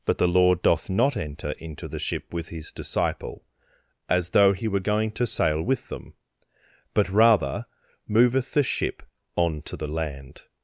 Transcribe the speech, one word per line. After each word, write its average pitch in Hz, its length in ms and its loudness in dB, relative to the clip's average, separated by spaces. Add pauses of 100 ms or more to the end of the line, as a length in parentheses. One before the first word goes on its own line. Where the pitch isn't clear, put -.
But 92 140 0
the 90 100 4
Lord 90 340 4
doth 87 260 2
not 117 280 0
enter 76 360 -4
into 80 360 -8
the 76 100 -6
ship - 340 -6
with 85 160 -4
His 80 240 -8
disciple, 78 720 -4 (640)
as 90 220 0
though 101 220 4
He 98 160 -4
were 98 120 0
going 107 320 -2
to 120 140 -2
sail 80 360 0
with 127 260 -2
them, - 260 -10 (800)
but 104 140 2
rather 98 580 2 (420)
moveth 120 440 2
the 147 120 2
ship - 380 -4 (340)
on 80 260 0
to - 140 -8
the 76 120 -6
land. 73 540 -6 (220)